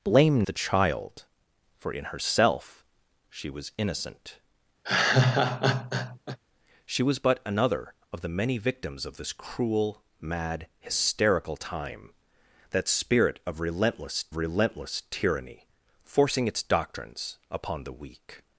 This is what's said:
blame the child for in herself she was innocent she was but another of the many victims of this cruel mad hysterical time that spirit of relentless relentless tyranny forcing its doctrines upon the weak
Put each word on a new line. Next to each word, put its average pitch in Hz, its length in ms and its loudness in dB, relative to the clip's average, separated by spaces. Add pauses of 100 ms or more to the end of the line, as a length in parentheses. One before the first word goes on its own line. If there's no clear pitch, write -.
blame 135 420 6
the 95 60 -6
child 80 720 0 (520)
for - 160 -6
in 73 120 -8
herself - 800 2 (460)
she - 200 -10
was 71 280 -10
innocent - 640 -6 (2500)
she - 160 -4
was 131 160 2
but 131 260 2
another 101 500 0 (180)
of 87 80 -10
the 87 80 -6
many 110 300 -2
victims 101 460 -4
of - 120 -10
this 76 160 -10
cruel 107 680 -2 (180)
mad 82 480 -4 (100)
hysterical - 760 0
time 64 540 -10 (600)
that 95 160 0
spirit - 580 2
of 82 140 -6
relentless 85 760 -2
relentless 82 760 -2
tyranny 69 580 -2 (360)
forcing 139 420 2
its - 160 -2
doctrines - 760 -4 (120)
upon 82 340 -6
the 67 80 -10
weak 65 500 -16 (160)